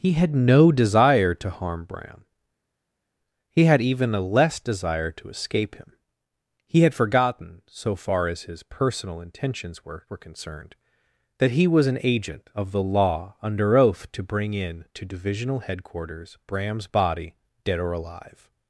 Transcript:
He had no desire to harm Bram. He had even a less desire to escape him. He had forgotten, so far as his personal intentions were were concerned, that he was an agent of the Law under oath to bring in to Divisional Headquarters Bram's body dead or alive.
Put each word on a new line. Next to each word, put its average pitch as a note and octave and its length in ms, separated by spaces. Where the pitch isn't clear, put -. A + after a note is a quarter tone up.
He F#3 120
had D#3+ 200
no C3+ 380
desire A2+ 640
to - 160
harm E2+ 340
Bram. - 400
He E3 160
had D#3 160
even B2+ 340
a G2+ 60
less A2+ 400
desire E2 520
to - 180
escape - 460
him. - 180
He E3 160
had D#3+ 120
forgotten, A2 720
so - 300
far F2+ 320
as E2+ 140
his - 220
personal F#2+ 580
intentions F2 640
were D#2+ 240
were - 80
concerned, D#2 580
that B2+ 140
he E3+ 140
was D#3+ 200
an C3 160
agent A#2 520
of G2 180
the G2+ 100
Law F#2+ 580
under G#2 380
oath A#2 340
to - 100
bring G#2 300
in E2+ 400
to - 140
Divisional G2+ 540
Headquarters E2+ 760
Bram's G2+ 400
body E2+ 520
dead F2+ 140
or F2 140
alive. E2+ 580